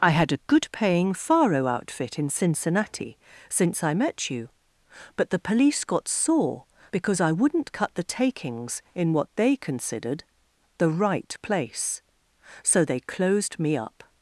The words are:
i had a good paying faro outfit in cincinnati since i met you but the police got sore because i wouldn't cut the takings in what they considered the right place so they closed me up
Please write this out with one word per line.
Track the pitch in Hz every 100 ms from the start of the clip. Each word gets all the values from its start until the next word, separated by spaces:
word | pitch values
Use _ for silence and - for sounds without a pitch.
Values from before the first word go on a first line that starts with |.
i | 180
had | 156 160
a | 139 -
good | 302 -
paying | - 208 175 185
faro | 180 - 330 269 143 131
outfit | 120 - - 127 -
in | 147
cincinnati | - 180 156 165 185 214 - 113 - _ - -
since | - 170 -
i | 165
met | 165 294 - -
you | 127 113 _ _ _ _ - -
but | - -
the | 180
police | - 233 285 -
got | - 180 -
sore | - - 320 160 127 _ _ -
because | 190 214 190
i | 165
wouldn't | 160 285 339 -
cut | - 208 -
the |
takings | 175 - 262 - 139 117 120 - _
in | - 170
what | 156 - -
they | 233 277
considered | - 127 - 113 117 151 _ _ _ _ _ -
the | 165
right | 160 208 165 - -
place | - 196 120 - - - _ _ _ _ - -
so | - 190 151
they | 127
closed | - - 185 202 202 -
me | 151 143
up | 110 _ - _